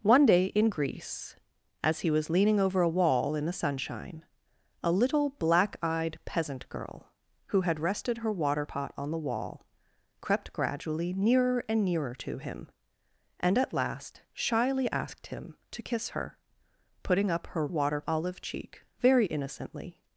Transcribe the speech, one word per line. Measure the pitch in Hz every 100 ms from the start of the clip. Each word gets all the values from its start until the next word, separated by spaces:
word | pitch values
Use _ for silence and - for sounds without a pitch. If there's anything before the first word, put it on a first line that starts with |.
One | 196 262
day | 269 180
in | 185 208 220
Greece, | 170 143 - - - - - _ _ _ _
as | 151 160
he | 160
was | 156 156
leaning | 170 202 208
over | 190 185
a | 170
wall | 170 175 127 131
in | 151
the | 151
sunshine, | - 147 135 - 113 69 156 - _ _ _ _ _
a | 170
little | 180 254 294 285 -
black | 165 170 208 -
eyed | 165 165 165 -
peasant | - - 156 131 -
girl, | 123 - - - _ _ _ _
who | 196
had | 180 156
rested | 160 208 - 226
her | 220
water | 196 147 147
pot | 147 143 139 -
on | 143
the | 165
wall, | 147 110 98 - _ _ _ _ _ _
crept | - 202 -
gradually | - 139 143 - 156 175
nearer | 185 208 254 254 247 -
and | 220
nearer | 190 170 135 123
to | - 127
him, | 135 - - _ _ _ _ _ _ _
and | 180 202
at | 262
last | 151 127 131 - - _
shyly | - - 226 254 269 262
asked | - 131 - -
him | 117 - - _
to | -
kiss | - 226 -
her, | - - _ _ _ _ _ _ _
putting | - 185 202
up | 170 -
her | 165 147
water | 165 143 151 156
olive | 160 175 185
cheek | - - - - _ _
very | 247 262 214
innocently. | 151 139 - 143 151 165 - _